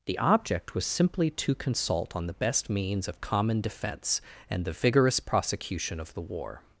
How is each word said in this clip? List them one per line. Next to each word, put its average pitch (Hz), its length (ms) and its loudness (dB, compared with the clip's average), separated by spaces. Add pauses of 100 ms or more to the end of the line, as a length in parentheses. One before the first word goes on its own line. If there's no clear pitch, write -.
The 92 120 -2
object 120 560 2
was 92 120 0
simply 175 440 2
to - 240 0
consult - 600 -2
on 85 100 -2
the 85 80 -4
best - 360 0
means 98 380 0
of - 140 -8
common 110 400 2
defense - 580 -4 (300)
and 90 160 -2
the 90 60 -2
vigorous 127 480 4
prosecution - 800 -4
of 80 140 -10
the - 80 -8
war. 67 420 -8 (160)